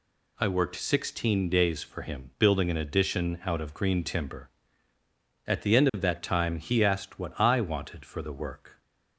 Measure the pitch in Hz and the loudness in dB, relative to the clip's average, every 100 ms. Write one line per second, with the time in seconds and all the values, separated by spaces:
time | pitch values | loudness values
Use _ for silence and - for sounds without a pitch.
0 | _ _ _ _ 107 92 90 - - 143 | _ _ _ _ 0 2 0 -2 -2 -2
1 | - - 117 101 90 90 87 80 - - | -2 -4 0 0 2 4 2 0 -8 -10
2 | 73 69 65 _ 104 98 87 80 76 95 | -8 -8 -10 _ 4 6 2 0 0 0
3 | 92 90 87 85 95 82 76 - 98 92 | 2 0 -2 -2 -4 -4 -4 -2 0 0
4 | 82 85 69 69 - _ _ _ _ _ | -2 -4 -4 -10 -14 _ _ _ _ _
5 | _ _ _ _ - 98 104 117 143 101 | _ _ _ _ -4 -2 4 4 4 2
6 | 90 85 - 87 85 82 - 120 104 98 | -2 -2 -2 0 0 -2 -2 2 2 0
7 | - - 85 - 113 127 90 76 - 76 | -6 -10 -10 0 2 2 -2 -4 -6 -14
8 | - - 76 71 73 - - _ _ _ | -10 -8 -8 -6 -8 -8 -20 _ _ _
9 | _ | _